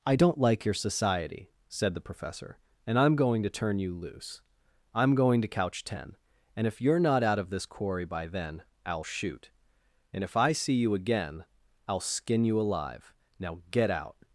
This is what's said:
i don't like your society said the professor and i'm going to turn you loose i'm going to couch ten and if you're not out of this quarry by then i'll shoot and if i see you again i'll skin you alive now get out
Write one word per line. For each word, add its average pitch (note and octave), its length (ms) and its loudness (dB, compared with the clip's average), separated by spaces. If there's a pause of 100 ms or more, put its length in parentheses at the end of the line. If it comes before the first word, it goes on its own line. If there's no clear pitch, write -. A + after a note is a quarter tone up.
i C3+ 100 4
don't E3 260 6
like A#2+ 280 4
your G#2+ 80 2
society F#2 760 -2 (200)
said G2 260 0
the E2+ 60 -6
professor - 580 -12 (260)
and A#2 140 2
i'm D3+ 160 6
going B2 280 4
to G2+ 60 0
turn G#2 300 -2
you F#2 160 -2
loose - 460 -14 (520)
i'm C3 220 4
going B2 260 4
to G#2+ 60 -2
couch F#2 360 -4
ten - 340 -10 (380)
and A2+ 120 0
if A2 140 -4
you're D3+ 180 4
not C#3 240 4
out G#2 160 2
of F#2 100 -6
this F#2+ 160 -4
quarry F#2 400 -4
by E2 220 -6
then D#2+ 360 -8 (220)
i'll E2 180 -4
shoot - 500 -8 (640)
and F#2+ 100 -4
if F#2 140 -4
i B2+ 140 4
see D3 220 -2
you A#2 200 2
again F#2 520 -2 (420)
i'll G2 120 -2
skin - 460 0
you A2 140 2
alive D#2+ 540 -4 (260)
now E2+ 200 -8 (120)
get A2+ 200 2
out - 240 -6 (180)